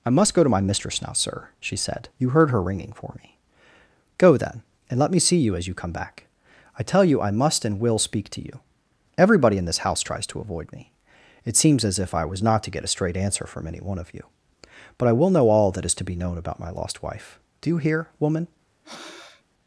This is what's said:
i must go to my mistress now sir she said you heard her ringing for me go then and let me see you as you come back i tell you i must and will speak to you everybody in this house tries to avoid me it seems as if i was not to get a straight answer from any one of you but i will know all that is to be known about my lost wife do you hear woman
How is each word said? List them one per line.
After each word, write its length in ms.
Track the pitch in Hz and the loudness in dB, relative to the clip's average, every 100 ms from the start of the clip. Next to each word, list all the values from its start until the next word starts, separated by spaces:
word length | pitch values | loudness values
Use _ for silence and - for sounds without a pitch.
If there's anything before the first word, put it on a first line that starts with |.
i 40 | 117 | 2
must 240 | 135 214 | 2 4
go 100 | - | 4
to 60 | 147 | 4
my 120 | 98 | 4
mistress 400 | 98 98 - - | 2 -2 -4 -8
now 120 | - | -6
sir 360 | - - - - _ | -6 -6 -8 -16 _
she 160 | - | -10
said 340 | - - - - _ | -6 -6 -8 -12 _
you 120 | 127 | 0
heard 200 | 151 156 | 4 4
her 120 | 120 | 2
ringing 320 | 90 98 - | 0 -4 -8
for 200 | - - - | -14 -16 -16
me 160 | - _ _ _ _ _ _ _ _ - | -20 _ _ _ _ _ _ _ _ 4
go 200 | 185 156 | 6 6
then 260 | - 113 _ _ _ | 0 -8 _ _ _
and 100 | 123 | 0
let 120 | 156 | 2
me 80 | 180 | 2
see 180 | - 180 | 2 2
you 180 | 117 | 2
as 120 | 87 90 | -2 -6
you 80 | |
come 160 | 90 90 | -8 -8
back 340 | 85 85 - _ _ _ _ _ - | -8 -10 -14 _ _ _ _ _ -10
i 40 | |
tell 220 | - 185 | 0 2
you 160 | 185 131 | 4 2
i 100 | 101 | 0
must 340 | 104 151 - | 0 0 0
and 140 | 113 101 | -4 -2
will 200 | 117 110 | 0 0
speak 300 | - 104 - | -2 -4 -6
to 120 | - | -12
you 180 | - - _ _ _ _ _ - | -14 -18 _ _ _ _ _ 2
everybody 400 | 190 214 120 98 | 6 8 6 4
in 80 | |
this 140 | 85 - | 0 -2
house 220 | 98 87 | -2 -2
tries 240 | - - - | -4 -8 -8
to 120 | - | -10
avoid 320 | - 82 - | -10 -10 -10
me 200 | - - _ _ _ _ _ | -18 -20 _ _ _ _ _
it 100 | 123 | -2
seems 280 | 107 160 135 | 2 4 4
as 140 | 104 95 | 2 -2
if 140 | 90 | -2
i 120 | 82 | -2
was 160 | 80 92 | -4 0
not 220 | 110 110 | 2 2
to 80 | - | -2
get 120 | - | -8
a 100 | - | -6
straight 240 | - 92 87 | -4 -2 -2
answer 280 | 139 - | -2 -4
from 220 | - - 82 | -8 -10 -10
any 120 | 85 | -10
one 200 | 95 92 | -8 -8
of 140 | - | -10
you 100 | 87 - _ _ _ - - - _ | -16 -20 _ _ _ -20 -20 -20 _
but 100 | 123 | 2
i 60 | |
will 160 | 117 180 | 4 4
know 200 | 180 117 | 4 6
all 220 | 107 101 | 6 4
that 140 | 92 | 0
is 80 | 87 | -4
to 80 | - | -4
be 120 | 92 | -4
known 220 | 87 90 85 | -6 -6 -6
about 220 | 85 - | -8 -10
my 100 | 85 | -12
lost 340 | 82 82 - | -10 -10 -8
wife 360 | - - - - _ _ | -10 -10 -16 -20 _ _
do 100 | - | -4
you 80 | 170 | -2
hear 320 | 151 156 165 _ | 0 -2 -6 _
woman 320 | 151 156 170 _ _ _ - - - - - _ _ _ | -2 -2 -6 _ _ _ -20 -18 -18 -20 -20 _ _ _